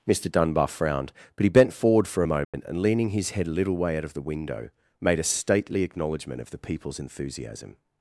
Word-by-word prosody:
Mister - - +1
Dunbar 80 -1 +3
frowned, 70 -4 -3 0.2
but - - -2
he 100 - +6
bent 130 +4 +8
forward 110 -4 +4
for 90 - 0
a 85 -2 +1
moment, 75 -2 -3
and, 85 - -5
leaning 110 +2 +2
his 100 -1 -2
head 95 -6 -3
a 80 - -5
little 95 0 +1
way 85 -2 -1
out 80 - -4
of 75 - -11
the 70 - -8
window, 75 +1 -7 0.3
made 85 -2 +3
a 80 - -2
stately 100 +3 +2
acknowledgment 80 -8 -5
of - - -14
the - - -12
people's - - -8
enthusiasm. 70 -2 -10
85 Hz, 215 wpm, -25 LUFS, 75-100 Hz, 0.3 s, bent